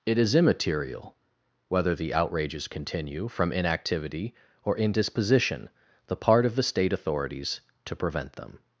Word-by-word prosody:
It 115 +1 +2
is 115 -1 +4
immaterial 150 - +2 0.5
whether 90 -1 +2
the 80 - -4
outrages 80 -2 -1
continue 75 +6 -6
from 90 -7 -1
inactivity 80 -3 -2 0.3
or - - 0
indisposition 110 +3 +2 0.4
the - - -2
part 115 +2 +5
of 120 -2 0
the 130 - +2
State 95 -7 +1
authorities 70 0 -3 0.2
to - - -6
prevent - - -4
them. - - -15
95 Hz, 135 wpm, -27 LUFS, 80-115 Hz, 0.5 s, part